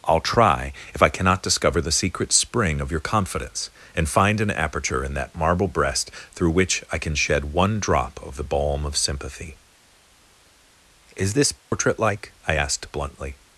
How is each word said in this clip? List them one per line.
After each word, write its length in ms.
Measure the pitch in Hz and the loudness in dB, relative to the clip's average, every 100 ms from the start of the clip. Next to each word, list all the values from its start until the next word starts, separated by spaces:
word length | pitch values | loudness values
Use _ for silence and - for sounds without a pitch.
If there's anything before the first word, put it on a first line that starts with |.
I'll 180 | - 80 | 2 2
try 520 | - - 107 65 67 - - | 2 4 4 4 -4 -12 -12
if 80 | - | 2
I 60 | 80 | 2
cannot 340 | - 92 92 | 4 2 2
discover 360 | - - 78 85 | 0 2 2 2
the 120 | 78 | 0
secret 400 | - 82 - - | 0 -2 -4 2
spring 500 | - - 120 95 71 | 2 2 0 0 0
of 80 | 69 | -2
your 100 | 78 | -4
confidence, 680 | - 107 92 80 - - - - - | 0 0 0 -4 -6 -8 -10 -14 -8
and 140 | - 80 | -2 2
find 320 | - 98 107 | 4 4 2
an 80 | 104 | 0
aperture 540 | - 80 - - 65 | 0 -2 -2 -2 -2
in 100 | 67 | -2
that 220 | 69 62 | -4 -6
marble 320 | 85 80 90 98 | -2 2 2 2
breast 420 | 78 69 - - - - | 2 0 0 -6 -12 -20
through 180 | - 85 | 0 2
which 320 | 82 92 - - | 4 2 -2 -4
I 60 | 78 | -6
can 160 | 82 | -4
shed 400 | 73 - 73 71 | -2 0 0 0
one 260 | 82 95 110 | 0 0 0
drop 400 | - 76 62 - | 0 0 0 -10
of 140 | - 69 | -14 -10
the 60 | |
balm 400 | 65 71 73 73 | -4 -2 0 -2
of 140 | 73 73 | -4 0
sympathy." 600 | - 71 67 - 80 - _ _ _ _ _ _ _ _ _ _ _ _ _ _ _ | -2 -2 -8 -12 -16 -16 _ _ _ _ _ _ _ _ _ _ _ _ _ _ _
"Is 200 | - 98 | -4 0
this 160 | 110 - | 2 2
portrait 480 | - _ 101 131 - | 0 _ 0 0 2
like?" 340 | 107 101 - - - | 0 0 -10 -8 -2
I 80 | |
asked 400 | 78 71 - - | 0 0 -4 -6
bluntly. 460 | 71 71 - 69 69 _ | -6 -6 -8 -12 -12 _